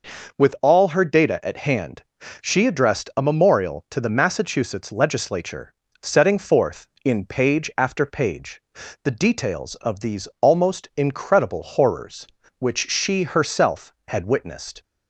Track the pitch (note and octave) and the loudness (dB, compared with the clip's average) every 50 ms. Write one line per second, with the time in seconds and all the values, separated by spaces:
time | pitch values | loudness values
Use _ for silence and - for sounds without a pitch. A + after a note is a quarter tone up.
0 | _ - - - - - _ - C#3 C3+ - - - C#3 E3 F3+ G3 F3+ D3 F#3 | _ -18 -18 -18 -20 -18 _ 2 2 2 4 2 4 4 6 6 4 2 2 -2
1 | F#3 D3 - D#3+ D#3+ A2+ F#2 E2+ - - - - - D3 C3+ G#2+ E2 C2+ - - | -2 2 4 4 4 4 0 -4 -4 -8 -8 -4 -2 -2 -2 -2 -4 -8 -14 -18
2 | _ _ _ _ - - - - - - - F#3 A3 C4 F#3 C3 C3 A2 G2+ - | _ _ _ _ -20 -20 -20 -14 -8 -2 0 2 2 2 2 2 2 2 2 0
3 | - - _ - C3+ C#3+ D#3 D#3 F3 G3+ D3+ G#2+ F#2 E2 C#2+ D2 _ _ - C#3 | -6 -6 _ -2 0 0 2 4 4 4 4 4 2 -2 -6 -10 _ _ -8 -4
4 | A#2 G#2+ G#2+ B2+ D#3 F3+ - - G3+ - - C#3+ A#2+ - - F#2+ - - A2 A2 | -4 -2 0 2 2 0 0 -4 -6 -2 -2 -4 -2 -2 -6 -10 -10 -10 0 0
5 | C#3 D#3 - A#2+ - - G#2 F2 E2 - - C2+ - _ _ _ _ _ _ _ | 0 0 0 -6 -4 -4 -6 -6 -6 -8 -12 -12 -14 _ _ _ _ _ _ _
6 | - - - D#3 D3+ F#3+ G3+ F#3+ - - E3 B2+ F#2 D#2 - - - _ _ _ | -12 2 2 4 4 4 2 0 0 2 4 4 4 2 -4 -12 -20 _ _ _
7 | _ C3+ A#2+ G#2 G2 _ - - C3 C#3 C#3+ D#3 D3+ - _ - C3 B2+ - - | _ 0 0 0 -4 _ -2 0 0 2 0 0 -4 -6 _ -2 -2 -2 0 -4
8 | D3 C#3 - - C3 G2+ D2+ B1+ C2+ - - - _ _ _ - - - - _ | -4 -4 -2 -2 -2 -2 -2 -6 -14 -18 -20 -20 _ _ _ -20 -20 -20 -20 _
9 | _ C#3+ A#2 G#2+ F#3 A3+ A#3 - - G#2+ F2 C#2+ C2 - - - - A#2 G#2 G2 | _ -4 -2 0 0 0 0 0 -4 -6 -4 -6 -10 -12 -14 -6 -6 -6 -4 -4
10 | A2 A2+ G#2 G2 - - _ _ - C3+ E3 F3 F3 F#3 F#3 - - _ _ - | -6 -6 -6 -6 -10 -12 _ _ 4 4 6 6 2 -2 -2 -6 -14 _ _ -2
11 | C#3+ C#3+ C3+ - - - G3 G3 C3 F#2+ F#2+ E2 D2 - - - C#3+ A#2 F2 C2+ | -2 -2 -2 -6 0 2 2 2 2 0 -6 -10 -10 -4 0 2 2 2 2 -2
12 | A1+ - - - - _ _ _ _ _ _ _ B2+ B2 A#2 - - - - - | -10 -14 -16 -20 -20 _ _ _ _ _ _ _ -4 -4 -2 -4 -6 -4 -4 -4
13 | - - G3 F#3+ F3+ C3 - E3 D3 - - - E3+ G#2 D2 - - - _ _ | -2 -2 -2 -2 -2 0 0 0 0 0 2 2 2 2 0 -6 -16 -20 _ _
14 | _ - - G#2 F2 G2+ B2+ - _ E2+ C2+ - - - - - _ _ _ _ | _ -6 -6 -6 -2 -2 -2 -2 _ -8 -14 -14 -16 -16 -18 -20 _ _ _ _
15 | _ | _